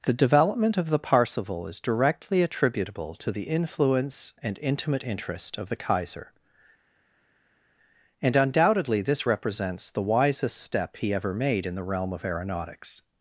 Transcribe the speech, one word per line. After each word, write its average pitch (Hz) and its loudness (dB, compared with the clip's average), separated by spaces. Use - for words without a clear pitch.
The 127 2
development 165 4
of 170 -2
the 156 2
Parseval 101 0
is 87 -4
directly 135 0
attributable 104 -2
to - -4
the 101 -6
influence 143 0
and 101 -2
intimate 139 -2
interest 98 -4
of 95 -8
the 117 0
Kaiser, - 0
and 135 4
undoubtedly 135 2
this 135 0
represents 98 -2
the 107 -2
wisest 123 2
step - -2
he 104 -2
ever 95 -2
made 110 -2
in 90 -4
the 95 -6
realm 92 -4
of 87 -8
aeronautics. 85 -6